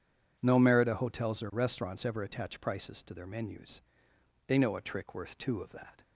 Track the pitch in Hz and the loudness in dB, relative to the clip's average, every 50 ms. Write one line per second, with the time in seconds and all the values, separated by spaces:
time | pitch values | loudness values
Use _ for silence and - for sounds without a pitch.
0 | _ _ _ _ _ _ _ _ - 127 127 127 127 127 123 120 120 120 110 98 | _ _ _ _ _ _ _ _ 4 6 8 8 8 8 8 6 6 4 2 -2
1 | 127 117 - - 117 110 110 - 117 101 101 113 123 123 - - 117 92 95 101 | -2 -4 -4 -4 -4 -4 -2 -4 -6 -4 -2 0 0 0 0 -4 -6 -6 -6 -6
2 | - 120 110 110 101 95 - - 101 90 - - - 120 98 98 - - 104 - | -6 -6 -4 -4 -8 -6 -6 -8 -8 -8 -10 -6 -6 -6 -4 -4 -8 -10 -12 -14
3 | - - 92 87 87 95 104 117 113 101 92 - - - - - _ _ _ _ | -12 -12 -14 -12 -12 -10 -8 -8 -8 -8 -10 -14 -14 -16 -16 -16 _ _ _ _
4 | _ _ _ _ _ _ _ _ _ - 131 139 135 113 98 95 - - - 98 | _ _ _ _ _ _ _ _ _ 2 4 4 4 4 2 -4 -8 -6 -8 -8
5 | - - - 104 85 - - _ - 135 120 92 - - - - - - - _ | -8 -8 -10 -10 -10 -10 -12 _ -4 -4 -4 -4 -6 -10 -14 -18 -18 -18 -20 _
6 | _ _ _ | _ _ _